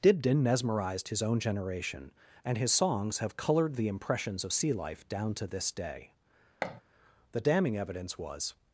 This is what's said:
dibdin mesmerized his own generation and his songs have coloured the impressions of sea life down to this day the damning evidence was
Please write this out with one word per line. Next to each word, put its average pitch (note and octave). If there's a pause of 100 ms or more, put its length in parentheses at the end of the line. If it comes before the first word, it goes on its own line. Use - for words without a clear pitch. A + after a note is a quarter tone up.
dibdin D3
mesmerized A2
his G#2+
own A2+
generation F#2 (320)
and B2
his A#2+
songs G#2+
have -
coloured D#3
the A2+
impressions G2+
of F#2+
sea D#3
life D#2+
down G#2+
to G#2+
this F2+
day D2+ (1200)
the A2+
damning D3
evidence F#2
was D2 (200)